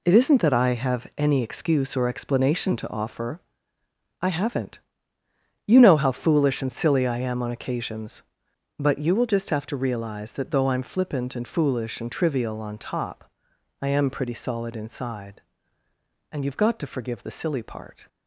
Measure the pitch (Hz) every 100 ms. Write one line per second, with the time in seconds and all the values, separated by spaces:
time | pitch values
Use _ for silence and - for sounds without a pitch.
0 | - 196 262 285 156 123 127 120 131 123
1 | - - 147 139 117 - - 156 135 131
2 | 123 123 - 135 131 165 - 117 - 110
3 | 110 - 120 165 _ _ _ _ _ _
4 | _ _ 185 165 220 135 98 - _ _
5 | _ _ _ _ _ _ - 247 233 151
6 | 135 - 170 151 139 - 131 - 160 135
7 | 127 120 127 123 120 120 - 123 - 110
8 | 107 - _ _ _ _ _ - 143 139
9 | 151 196 240 196 - 147 - 135 131 120
10 | 113 104 107 - 131 139 135 127 123 -
11 | 185 135 127 123 120 - 151 123 110 -
12 | 120 - 170 139 117 110 107 107 - 170
13 | 107 - - _ _ _ _ _ 139 143
14 | 139 - 120 117 - 117 117 110 110 -
15 | 123 110 101 101 _ _ _ _ _ _
16 | _ _ _ 151 139 - 214 226 135 -
17 | 117 117 110 - 160 139 110 - - -
18 | - _